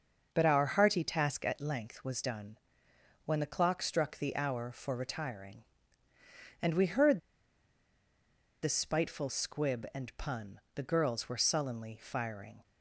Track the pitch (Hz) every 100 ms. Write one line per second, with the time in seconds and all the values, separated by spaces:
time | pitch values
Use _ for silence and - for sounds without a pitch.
0 | _ _ _ - 160 143 143 - 208 185
1 | 151 160 147 - - - 147 135 110 -
2 | 131 123 131 110 104 107 _ _ _ _
3 | _ _ - 151 147 - 175 180 - 170
4 | 147 - 143 - 143 123 120 - - 123
5 | 127 - 147 104 98 113 _ _ _ _
6 | _ _ - - - - 170 165 185 240
7 | 294 214 _ _ _ _ _ _ _ _
8 | _ _ _ _ _ _ 151 - - 156
9 | 170 - 139 - - - 147 120 113 135
10 | 120 - 151 120 104 98 _ - 131 165
11 | 147 117 - 120 - 160 139 117 113 110
12 | - 131 117 104 101 - _ _